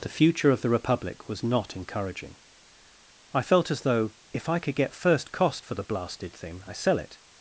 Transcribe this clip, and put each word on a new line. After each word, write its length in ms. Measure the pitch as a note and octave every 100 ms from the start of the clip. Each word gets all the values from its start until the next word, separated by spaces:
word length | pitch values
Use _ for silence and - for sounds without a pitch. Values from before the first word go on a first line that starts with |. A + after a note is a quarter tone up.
The 80 | -
future 400 | - D#3 E3 D3
of 120 | B2+
the 80 | A#2+
republic 600 | A#2 - A#2+ F#2 - -
was 140 | G#2+
not 320 | A#2 A#2+ G2+
encouraging. 600 | F#2+ F2+ A2 F#2+ F2+ - - - - - - - - - - -
I 80 | C3+
felt 300 | - F3+ E3
as 120 | D3
though, 300 | C#3 A#2 A2 - -
if 160 | C#3 -
I 100 | E3+
could 180 | - C#3
get 180 | F3+
first 380 | - F3+ D3+ -
cost 340 | - F3+ -
for 120 | -
the 80 | F#2+
blasted 500 | F#2+ G2+ F2 - F2+
thing, 300 | - E2+ F2+ F#2
I 60 |
sell 260 | F2 - D3
it. 180 | - - - -